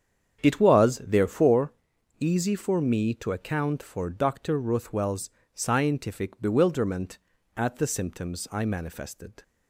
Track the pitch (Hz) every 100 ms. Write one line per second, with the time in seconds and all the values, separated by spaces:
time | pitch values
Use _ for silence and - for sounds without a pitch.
0 | _ _ _ _ 147 - 208 117 117 127
1 | - 101 95 - 151 117 147 _ _ _
2 | _ _ 151 180 180 202 - 185 139 113
3 | 110 117 - 92 - 156 147 147 - 104
4 | 87 90 139 - - 151 117 117 - 107
5 | 101 98 - _ _ - - 123 147 147
6 | 110 - 98 - 107 117 180 143 104 92
7 | 92 - _ _ _ - 120 - 147 -
8 | 92 - 87 87 - 104 110 92 80 -
9 | 69 - - - _ _